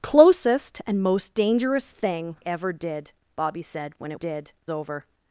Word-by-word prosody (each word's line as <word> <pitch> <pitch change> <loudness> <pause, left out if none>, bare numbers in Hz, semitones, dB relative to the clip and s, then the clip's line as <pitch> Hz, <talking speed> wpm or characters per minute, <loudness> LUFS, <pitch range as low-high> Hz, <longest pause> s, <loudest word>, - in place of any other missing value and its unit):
"Closest 300 -4 +6
and 200 -3 -1
most 185 0 0
dangerous 240 +5 +1
thing 170 -5 -4
ever 175 +2 -4
did," 155 -3 -8 0.2
Bobby 155 +2 -4
said 150 -2 -6
when 150 - -10
it 150 - -10
did 150 -2 -8 0.2
over. 150 -2 -7
170 Hz, 145 wpm, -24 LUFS, 155-220 Hz, 0.2 s, Closest